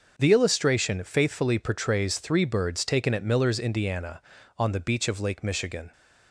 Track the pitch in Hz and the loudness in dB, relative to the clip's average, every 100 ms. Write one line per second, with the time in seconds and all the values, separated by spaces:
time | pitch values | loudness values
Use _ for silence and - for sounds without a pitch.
0 | _ - 143 220 240 - 143 127 - 95 | _ 0 6 6 4 2 2 2 0 -4
1 | 90 - 147 - 127 113 - 110 - 104 | -2 0 0 0 0 0 0 -4 0 0
2 | 98 - - 170 165 110 90 85 - 135 | 0 -4 -2 0 0 0 -2 -4 -2 0
3 | 127 107 101 123 127 110 120 110 101 90 | 0 -2 0 2 2 0 -2 -2 -2 -4
4 | 82 82 _ - - - 113 98 87 117 | -8 -14 _ -20 -20 -2 -2 0 -2 -2
5 | - 101 101 98 104 95 92 85 85 _ | -2 -2 -4 -2 -4 -4 -6 -10 -12 _
6 | _ _ _ | _ _ _